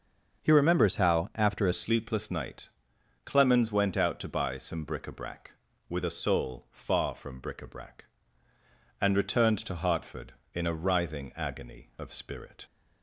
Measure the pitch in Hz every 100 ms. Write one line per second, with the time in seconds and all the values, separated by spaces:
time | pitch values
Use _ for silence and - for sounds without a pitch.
0 | _ _ _ _ - 151 147 175 104 -
1 | 90 85 87 - 107 - 95 87 - 113
2 | 113 107 - 85 60 - - _ _ _
3 | _ _ - 139 131 123 113 104 101 98
4 | 87 - 82 78 69 67 - 82 76 76
5 | - 65 58 - - _ _ _ _ 110
6 | 82 - - 92 67 62 _ - - 90
7 | 76 64 71 65 71 67 64 60 55 -
8 | - _ _ _ _ _ _ _ _ _
9 | 101 101 98 123 113 107 - 82 90 82
10 | - 64 60 - _ 87 85 82 90 90
11 | 87 76 67 82 76 67 62 58 - -
12 | 71 - - 67 52 - - _ _ _